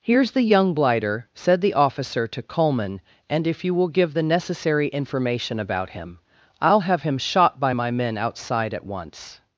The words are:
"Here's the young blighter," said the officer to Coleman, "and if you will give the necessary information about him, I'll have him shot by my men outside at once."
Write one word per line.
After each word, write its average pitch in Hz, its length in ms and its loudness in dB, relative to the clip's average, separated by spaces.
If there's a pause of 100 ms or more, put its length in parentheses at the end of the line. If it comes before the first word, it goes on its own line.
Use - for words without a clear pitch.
"Here's 240 280 4
the 269 100 0
young 190 320 4
blighter," 117 640 0
said 180 260 2
the 196 140 0
officer 135 500 0
to - 160 -10
Coleman, 113 600 -2 (280)
"and 160 160 -2
if 165 180 -4
you 180 120 -2
will 180 120 2
give 160 280 0
the 165 80 0
necessary 160 640 0
information 123 720 -4
about 95 320 -4
him, 87 260 -12 (420)
I'll 196 220 4
have 175 220 -2
him 139 160 -2
shot - 400 2
by 131 160 0
my 120 180 -2
men 120 260 -2
outside 110 560 -4
at - 120 -10
once." 90 560 -12 (160)